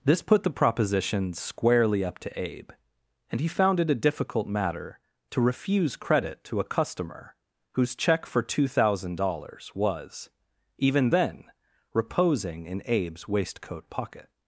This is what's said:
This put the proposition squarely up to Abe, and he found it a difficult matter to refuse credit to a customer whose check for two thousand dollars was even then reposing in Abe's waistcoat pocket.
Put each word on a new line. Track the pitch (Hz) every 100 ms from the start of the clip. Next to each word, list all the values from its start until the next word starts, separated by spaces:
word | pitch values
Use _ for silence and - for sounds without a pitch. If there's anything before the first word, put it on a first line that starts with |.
This | 139 143
put | - 214
the | 175
proposition | - 131 - 104 98 - 101 92
squarely | 85 - - 117 120 113 101
up | 90 -
to | - -
Abe, | 87 76 - - _ _ _ _ _
and | 123
he | 160
found | - 190 185
it | 160
a |
difficult | 127 147 - - 120 101
matter | 104 92 82 85 - _ _ _
to | -
refuse | 120 123 - 202 160
credit | - - 147 85 -
to | - 104
a |
customer | - - 151 - 82 - - _ _ _ _
whose | - 123
check | - - 160
for | - 123
two | - - 139
thousand | - 110 98 92
dollars | 87 95 80 73 - -
was | 98 104 82 73 - - _ _ _ _ _
even | 135 139 123
then | 175 131 78 - _ _ _ _
reposing | 110 110 - 180 131 98 80 80
in | 95
Abe's | - 117 87 80 -
waistcoat | 101 92 - - 82 _
pocket. | - 113 - 67 _